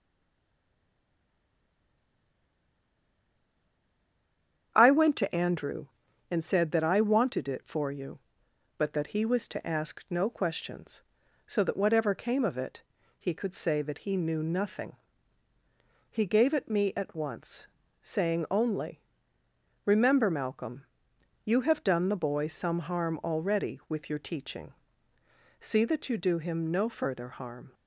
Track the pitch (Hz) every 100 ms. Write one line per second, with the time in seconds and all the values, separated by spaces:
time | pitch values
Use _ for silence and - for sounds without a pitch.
0 | _ _ _ _ _ _ _ _ _ _
1 | _ _ _ _ _ _ _ _ _ _
2 | _ _ _ _ _ _ _ _ _ _
3 | _ _ _ _ _ _ _ _ _ _
4 | _ _ _ _ _ _ _ 220 247 285
5 | 311 - - 170 175 170 143 - 139 _
6 | _ _ _ 170 - 180 165 160 160 196
7 | 214 214 254 - 139 131 - 160 143 143
8 | 135 147 _ _ _ _ _ _ 151 151
9 | 147 208 220 240 - - 165 160 - -
10 | - 175 208 - 175 165 - - - -
11 | _ _ _ _ _ - 180 - 208 226
12 | 220 196 240 262 226 123 127 - _ _
13 | _ _ - 165 190 - 180 151 143 139
14 | 202 190 165 160 156 175 202 - 107 -
15 | _ _ _ _ _ _ _ _ _ _
16 | _ - 196 214 254 302 - 208 202 -
17 | - 160 151 107 - - - _ _ _
18 | - - 165 165 165 202 240 175 156 -
19 | _ _ _ _ _ _ _ _ - 208
20 | 247 277 214 156 131 - 120 127 - _
21 | _ _ _ _ - 240 247 311 - 170
22 | 185 202 147 147 156 - 175 170 156 175
23 | 165 165 170 160 180 208 127 131 _ 156
24 | - 151 - 151 - - 73 - _ _
25 | _ _ _ _ _ _ - 220 226 311
26 | - 220 185 170 160 165 160 175 226 -
27 | 139 127 123 - 123 123 131 _